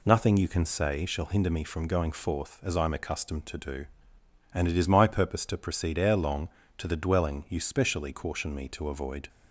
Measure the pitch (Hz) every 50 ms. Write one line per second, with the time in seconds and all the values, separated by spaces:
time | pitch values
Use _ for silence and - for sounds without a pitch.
0 | _ 104 110 110 - 113 101 101 92 82 - 87 82 - - - 85 73 71 73
1 | 87 - - - 78 - 98 104 92 87 82 80 78 - - 80 82 80 90 87
2 | 85 80 - - - 90 78 71 71 - - - - 92 85 85 80 80 78 73
3 | - - 78 - - - 80 76 - - - 71 - 73 67 67 71 - - -
4 | - - - - _ _ _ _ _ _ - 87 87 85 85 90 85 90 98 98
5 | 110 107 - - 92 - - 98 - - 95 - - 87 82 - - 82 80 82
6 | 92 104 107 98 80 73 71 73 80 - _ _ _ _ _ - - 85 85 78
7 | 80 90 95 92 82 73 71 71 73 - - 80 - - - - 127 - - 80
8 | 73 71 - - - 85 76 - - 80 71 69 67 65 - - 76 73 69 71
9 | 71 65 67 71 69 - _ _ _ _